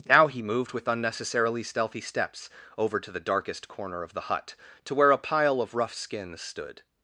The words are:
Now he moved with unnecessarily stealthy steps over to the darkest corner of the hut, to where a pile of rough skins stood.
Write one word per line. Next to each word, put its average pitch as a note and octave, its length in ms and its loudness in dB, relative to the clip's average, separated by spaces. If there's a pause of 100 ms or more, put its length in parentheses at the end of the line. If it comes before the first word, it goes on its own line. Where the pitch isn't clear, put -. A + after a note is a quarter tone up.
Now D3+ 220 8
he C3 140 -6
moved A2+ 320 -2
with A#2 140 -4
unnecessarily A#2 760 0
stealthy A2+ 380 -4
steps - 480 -6 (280)
over A2 220 0
to G2 120 -8
the F2+ 80 -6
darkest F#2+ 480 -2
corner F2+ 360 -8
of F2 100 -12
the - 80 -4
hut, - 340 -6 (300)
to - 100 -4
where C#3+ 160 6
a C3+ 80 6
pile D3 420 2
of A2 140 -4
rough A#2 200 -2
skins F2+ 460 -10
stood. - 420 -12 (220)